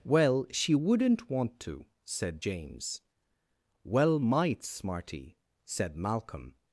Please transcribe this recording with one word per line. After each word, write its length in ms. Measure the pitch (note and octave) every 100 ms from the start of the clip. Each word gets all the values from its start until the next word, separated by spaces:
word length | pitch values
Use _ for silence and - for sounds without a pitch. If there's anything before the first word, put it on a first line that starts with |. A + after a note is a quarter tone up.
"Well 420 | - D#3 D3 C3 -
she 220 | - -
wouldn't 540 | D3 E3 A#3 B3+ A3+ -
want 300 | C3 A#2 _
to!" 240 | - C#2+ - _
said 360 | - - F#2 D#2+
James. 640 | G#2 F2+ D2+ - - - _ _ _ _ _ _ _ _
"Well 340 | - A#2 D#3 D#3
might, 440 | A#2 C#3 F3 A#2
smarty," 720 | - - G3 F2 - D2+ C2+ _ _ _
said 320 | - - F2+ D#2
Malcolm. 580 | G2 A2+ - D2+ B1 _ _